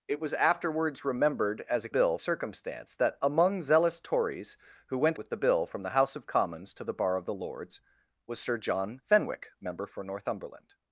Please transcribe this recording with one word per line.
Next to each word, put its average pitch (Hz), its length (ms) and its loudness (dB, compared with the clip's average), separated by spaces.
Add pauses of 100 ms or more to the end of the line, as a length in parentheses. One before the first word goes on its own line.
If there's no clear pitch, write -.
It 147 120 -2
was 151 140 -2
afterwards 156 720 0
remembered 123 640 2
as 117 160 0
a 117 40 -8
bill 98 320 4
circumstance 98 760 -6
that, 120 260 2
among 170 400 2
zealous 160 380 4
Tories 98 560 -2 (320)
who 131 100 -4
went 151 220 2
with - 140 -12
the 113 60 -4
bill 98 280 2
from 98 180 -8
the 92 80 -4
House 135 260 2
of 135 100 -12
Commons 90 480 -2
to 117 100 -10
the 110 80 -2
bar 95 240 0
of 92 80 -4
the 107 100 -4
Lords, 87 460 -8 (460)
was 117 140 -2
Sir 120 180 0
John 101 460 -2
Fenwick, 151 440 2 (120)
member 92 260 -6
for - 160 -10
Northumberland. 98 720 -8 (160)